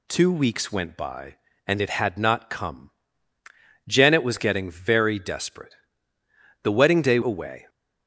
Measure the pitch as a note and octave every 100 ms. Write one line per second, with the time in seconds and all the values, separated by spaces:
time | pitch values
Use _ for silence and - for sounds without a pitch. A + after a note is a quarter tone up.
0 | _ - F3+ F3 C3 - - G2+ E2+ -
1 | C#2 C2 C#2 - _ _ - G2 G2+ -
2 | G2+ F#2 A2 A2+ - - F2+ B1+ C#2 _
3 | _ _ _ _ - _ _ _ - B2
4 | C#3 D#3+ B2 A2+ A2 G2 F#2+ E2 F#2 A2+
5 | A2 G#2 F#2 D2 - - - _ _ _
6 | _ _ _ _ _ _ G#2+ G#2 D3+ E3+
7 | C3 A#2+ A#2 F#2 C#2+ C2 - _ _ _